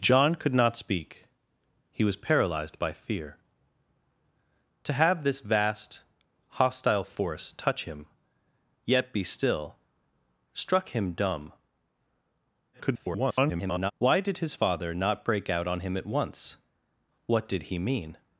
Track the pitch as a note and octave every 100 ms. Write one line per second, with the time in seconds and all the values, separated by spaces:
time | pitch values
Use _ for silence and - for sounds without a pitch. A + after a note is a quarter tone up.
0 | A2 C3 D3 E3 D3 B2+ A#2 - - F#2
1 | D2+ - _ _ _ _ _ _ _ -
2 | G#2+ F#2 - D#3 F#2+ D#2 D#2 - E2 D#2
3 | - G2+ D2+ - _ _ _ _ _ _
4 | _ _ _ _ _ _ _ _ - C3+
5 | E3 F3+ C#3+ C3+ G#2 G#2+ G#2+ A2 - -
6 | _ _ _ _ _ - B2+ - B2 G#2
7 | F#2 - F#2 D#2 - - - - - D2+
8 | D2+ _ _ _ _ _ _ _ - B2+
9 | B2+ G#2+ F2+ - C3 E2+ D2 - _ _
10 | _ _ _ _ _ - - F#3 - A#2+
11 | F#2+ F2 G2 D#2+ D2+ - _ _ _ _
12 | _ _ _ _ _ _ _ - - B2
13 | F#2 F#2 C3 - C#3+ E2+ F#2 F2+ F#2+ _
14 | B2 E3+ G3+ F#3+ D#3+ - F#2+ E2+ E2+ E2+
15 | G2 G#2 - G#2+ G2+ F2 F2 F2+ F#2 F#2
16 | G2 C3+ G2 - - - _ _ _ _
17 | _ _ - A#2 - F#2+ - F2+ G2 B2+
18 | D#2+ D#2+ _